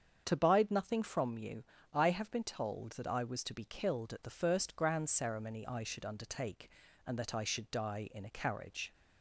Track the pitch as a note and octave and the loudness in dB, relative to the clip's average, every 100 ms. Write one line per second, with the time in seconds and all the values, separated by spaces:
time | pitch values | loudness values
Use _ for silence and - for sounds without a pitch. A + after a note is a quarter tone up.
0 | _ _ - D3+ E3 G3 G#3+ G3+ - A3+ | _ _ -2 4 8 8 6 2 2 -2
1 | A3 - B2+ A2+ G#2+ A2 - - - D3 | 0 0 0 -2 -6 -8 -12 -20 -4 4
2 | E3 F3+ G#3+ A#3 - - A2+ G2 A2+ - | 4 4 -2 -4 -4 -2 -2 -2 -6 -6
3 | - B2 A#2+ B2+ - A2+ G#2+ - G3+ B2+ | 0 0 0 -4 -4 -8 -8 -2 0 0
4 | A2+ - - - E3+ F#3 - - D#3+ D#3+ | -4 -8 -10 0 2 4 0 2 2 2
5 | D#3 - A#2+ A2 A2 A2+ G#2+ B2 A2 - | 0 0 0 -2 -4 -6 -4 -4 -4 -4
6 | G#2 G#2+ - - A#2+ - - - - - | -6 -6 -8 -4 -4 -4 -16 -20 -20 -14
7 | - A#2+ A2+ A2+ G#2+ - G#2+ A#2+ G#2+ G#2 | -4 -2 -2 -2 -2 -4 -2 -2 0 -2
8 | A2 G#2+ F#2+ - C3 G#2 - - - _ | -4 -8 -10 -2 -2 -2 -6 -8 -8 _
9 | _ _ | _ _